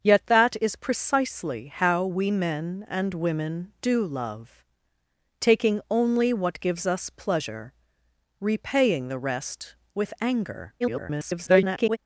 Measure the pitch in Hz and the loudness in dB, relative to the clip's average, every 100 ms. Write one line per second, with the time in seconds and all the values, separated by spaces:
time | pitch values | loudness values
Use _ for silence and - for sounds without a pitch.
0 | 208 202 - 226 233 - 220 - - 240 | 6 4 6 6 6 2 -4 -4 -4 -4
1 | - 277 262 - 165 120 135 - 180 175 | 0 0 0 -4 -6 -6 -8 0 2 2
2 | 190 180 196 202 170 151 165 185 208 190 | 0 -2 0 0 -2 -2 -6 -8 -6 -4
3 | 190 175 170 156 156 165 185 _ 247 240 | -4 -2 -2 0 -2 -6 -10 _ -2 0
4 | 190 135 117 107 117 _ _ _ _ _ | -2 -4 -6 -8 -14 _ _ _ _ _
5 | _ _ _ _ - 226 226 208 - 233 | _ _ _ _ 2 4 4 0 0 0
6 | 240 240 240 233 180 - 180 175 185 180 | 2 2 0 0 -2 -2 -4 -2 -2 -4
7 | - - - 175 127 110 113 _ _ _ | -6 -8 -2 -2 -2 -10 -14 _ _ _
8 | _ _ _ _ 202 214 - 269 254 151 | _ _ _ _ -4 -2 0 2 4 2
9 | 127 131 135 127 - - - _ _ 202 | -4 -6 -4 -4 -6 -14 -16 _ _ -6
10 | 208 - 240 247 196 - 90 _ 240 226 | -6 -4 -2 -2 -4 -8 -14 _ -4 -4
11 | 92 147 - 175 - 190 190 185 220 220 | -6 -6 -4 -8 4 6 6 0 0 0